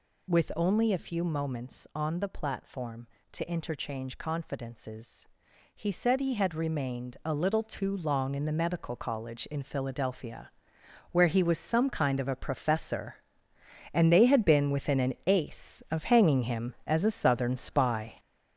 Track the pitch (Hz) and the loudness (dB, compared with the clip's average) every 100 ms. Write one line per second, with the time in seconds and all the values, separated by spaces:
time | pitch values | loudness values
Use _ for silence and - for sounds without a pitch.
0 | _ _ - 170 160 - 175 214 226 185 | _ _ 2 2 2 0 2 2 2 0
1 | - 165 175 151 143 123 127 - - 156 | -2 -2 -2 -2 -2 -4 -6 -10 -8 -4
2 | 151 170 196 - 147 131 - - 120 113 | -2 -2 -4 -4 -4 -4 -8 -8 -8 -8
3 | 123 _ _ - - 170 - 151 - 135 | -16 _ _ -10 -4 -4 -4 -6 -6 -6
4 | 131 - 160 165 - 131 117 117 - 110 | -8 -8 -6 -6 -6 -8 -8 -12 -12 -12
5 | 113 - - _ _ _ _ _ 208 - | -12 -16 -18 _ _ _ _ _ -4 0
6 | 247 262 269 214 190 156 160 156 131 123 | 0 2 0 0 0 0 -2 0 -2 -4
7 | 123 - 160 147 180 220 220 - 196 196 | -8 -8 -4 0 2 0 -2 -4 -2 -2
8 | 151 139 135 139 151 156 170 180 - 123 | 0 0 0 -2 -2 0 -2 -2 -6 -6
9 | - 110 117 117 - 147 135 143 135 135 | -4 -4 -6 -10 -6 -6 -4 -4 -4 -2
10 | 131 127 117 113 120 _ _ _ - - | -2 -4 -10 -10 -16 _ _ _ -20 -20
11 | - 175 175 185 170 165 - 233 269 - | -2 2 4 4 2 0 0 0 0 0
12 | 143 135 131 131 - 131 - 160 - 101 | 0 0 -2 -4 -4 -2 0 0 0 -4
13 | 110 - _ _ _ _ - - - - | -6 -14 _ _ _ _ -20 -20 -4 4
14 | 165 170 247 269 196 147 143 139 - 135 | 6 8 8 6 6 4 4 0 0 2
15 | 127 - - 196 147 - - - - 160 | 2 0 2 2 0 -8 -8 -12 -6 -6
16 | - 240 185 135 120 113 120 - - 160 | 4 6 6 4 0 -2 -4 -8 -2 0
17 | 202 - 139 123 123 127 - - 127 110 | 0 2 2 2 0 0 0 0 0 -2
18 | 110 - _ _ _ | -6 -16 _ _ _